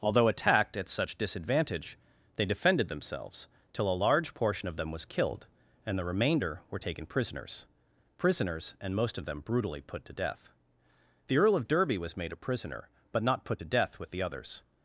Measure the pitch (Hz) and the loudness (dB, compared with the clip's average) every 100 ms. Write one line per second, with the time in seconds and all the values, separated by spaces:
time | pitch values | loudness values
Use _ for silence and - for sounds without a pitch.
0 | 107 110 113 104 - 120 104 98 92 - | 6 6 6 4 4 6 4 -2 -4 -2
1 | 92 - 104 95 80 139 156 85 - - | -2 -2 -4 -2 0 0 0 -4 -6 -18
2 | _ _ _ - 98 101 175 175 85 76 | _ _ _ -4 0 2 4 4 0 -4
3 | - 69 50 - - _ _ - 101 90 | -6 -6 -8 -12 -14 _ _ -2 0 2
4 | 107 151 165 - 110 101 92 82 80 80 | 4 4 0 0 0 0 -4 -4 -4 -4
5 | - - 101 - - _ _ _ - 98 | -4 0 -2 -2 -12 _ _ _ -4 -2
6 | 87 92 123 160 87 82 - 98 95 82 | -2 2 2 2 0 -6 -8 -6 -6 -6
7 | 80 139 117 69 - - - _ _ _ | -4 -2 -2 -6 -10 -12 -14 _ _ _
8 | _ _ 180 180 92 80 - - 98 98 | _ _ 0 2 -2 -2 -8 -8 -2 0
9 | 117 - 82 73 71 120 104 73 - 78 | 0 -2 -6 -6 -2 -2 0 -6 -8 -12
10 | - 71 85 - - _ _ _ _ _ | -10 -4 -4 -6 -18 _ _ _ _ _
11 | _ _ - 135 208 190 113 160 175 101 | _ _ 0 4 4 4 2 2 2 0
12 | 85 - 82 80 - 127 80 58 - _ | -2 -4 -6 -6 -4 -4 -4 -10 -12 _
13 | _ 110 117 131 - 113 80 123 101 - | _ 0 2 0 -2 -6 0 0 0 -4
14 | 85 90 90 69 - - _ _ | -8 -4 -4 -4 -10 -12 _ _